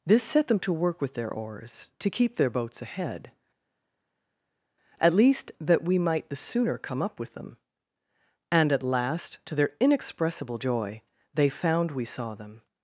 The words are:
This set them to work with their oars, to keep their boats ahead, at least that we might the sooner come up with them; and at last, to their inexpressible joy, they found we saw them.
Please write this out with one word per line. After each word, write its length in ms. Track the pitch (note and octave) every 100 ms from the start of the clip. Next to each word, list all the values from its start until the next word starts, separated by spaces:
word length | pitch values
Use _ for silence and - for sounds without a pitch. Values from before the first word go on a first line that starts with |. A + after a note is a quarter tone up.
This 180 | - A#3
set 260 | - D4+ D4+
them 120 | G#3
to 120 | -
work 300 | D#3+ F3 E3
with 120 | C3+
their 160 | - A2+
oars, 600 | - A2 G#2 A2+ - - _
to 100 | G3+
keep 280 | - A#3+ -
their 120 | C3
boats 320 | A#2+ A#2 -
ahead, 500 | A#2 - D#3+ F2+ - _ _ _ _ _ _ _ _ _ _ _ _ _ _ _ _ _
at 140 | E3+
least 380 | F3 B3+ C4+ - -
that 240 | D#3 E3+
we 140 | F3 F#3
might 320 | E3+ D#3+ -
the 60 |
sooner 420 | C#3 - A#3 A3+ A#2+
come 240 | - C3
up 180 | F#3+ -
with 140 | A#2
them; 240 | - - A#2+ _ _ _ _ _ _ _ _ _
and 200 | E3+ D3+
at 120 | C#3
last, 560 | B2+ B2+ B2 E3 - - -
to 80 |
their 180 | C#3+ D3 _
inexpressible 800 | C#4 D4 - - E3 - B2 A#2
joy, 420 | C3 A#2+ G2+ A2 _ _ _
they 160 | - C#3+
found 440 | - E3+ E3 E3+
we 120 | C#3
saw 300 | A#2 - A#2
them. 260 | G#2+ G#2+ A2 _ _